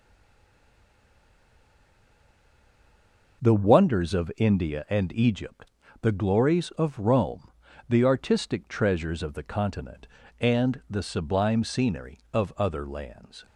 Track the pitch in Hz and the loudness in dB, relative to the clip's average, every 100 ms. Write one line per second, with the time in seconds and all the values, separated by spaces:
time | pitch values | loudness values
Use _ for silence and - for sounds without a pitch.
0 | _ _ _ _ _ _ _ _ _ _ | _ _ _ _ _ _ _ _ _ _
1 | _ _ _ _ _ _ _ _ _ _ | _ _ _ _ _ _ _ _ _ _
2 | _ _ _ _ _ _ _ _ _ _ | _ _ _ _ _ _ _ _ _ _
3 | _ _ _ _ 117 107 98 147 196 104 | _ _ _ _ 2 4 6 6 6 2
4 | 85 87 80 - 110 98 82 73 - 104 | 0 -2 -4 0 2 2 0 -6 -4 -2
5 | 92 110 120 95 67 _ - _ _ - | -2 0 0 0 -12 _ -20 _ _ -4
6 | 113 95 98 101 139 175 165 - 160 135 | -2 0 0 2 2 0 -2 -4 -4 -2
7 | 101 131 78 60 - _ _ - - 117 | 2 2 0 -6 -16 _ _ -20 0 2
8 | 127 131 - 226 - 104 - - 104 90 | 4 2 0 -2 0 -8 -8 0 0 0
9 | 80 82 80 73 - 107 101 - 65 - | -4 -6 -8 -10 -8 -4 -4 -6 -12 -16
10 | - - - _ 120 120 127 127 - 104 | -20 -20 -20 _ 0 2 0 -2 -6 -8
11 | - 101 78 95 107 113 110 - 127 73 | -4 -6 -2 0 2 0 -2 -2 -2 -2
12 | 64 73 _ 110 95 - 101 76 71 71 | -10 -20 _ -4 -4 -2 -2 -2 -8 -10
13 | 65 50 - - - | -12 -16 -20 -20 -20